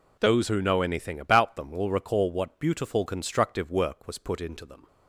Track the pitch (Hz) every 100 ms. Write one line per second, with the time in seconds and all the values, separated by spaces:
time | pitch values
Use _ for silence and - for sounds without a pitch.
0 | _ _ - 117 110 104 95 92 90 85
1 | - 76 71 113 113 - 69 90 98 95
2 | - 110 92 87 92 _ 156 165 135 110
3 | 92 95 - - 110 - 78 92 82 -
4 | - - - 87 82 80 73 67 _ _